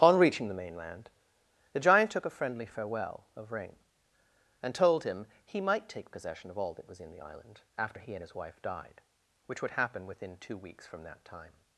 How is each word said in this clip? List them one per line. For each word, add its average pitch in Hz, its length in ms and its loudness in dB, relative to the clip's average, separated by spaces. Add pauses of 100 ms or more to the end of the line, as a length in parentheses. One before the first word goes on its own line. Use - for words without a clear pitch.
On 175 160 10
reaching 147 300 6
the 98 80 -4
mainland 85 560 -10 (600)
the 139 80 0
Giant 196 280 8
took - 160 -4
a 165 40 -2
friendly 123 360 -4
farewell 107 720 -6
of 110 160 -12
Ring, 101 240 -8 (880)
and 127 100 -4
told 170 300 6
him 101 240 -6 (180)
he - 140 -6
might 196 300 0
take - 200 -12
possession - 400 -10
of 90 80 -10
all 92 180 -4
that - 120 -16
was 90 140 -18
in 80 100 -14
the 85 80 -18
island 76 420 -18 (160)
after 110 220 -6
he 107 180 -12
and 90 80 -10
his 85 140 -14
wife 82 260 -10
died, 85 420 -10 (440)
which - 160 -8
would 127 80 -4
happen 113 380 -4
within 92 300 -12
two 104 200 -10
weeks 90 260 -16
from 82 200 -16
that 82 200 -16
time. 80 280 -18 (260)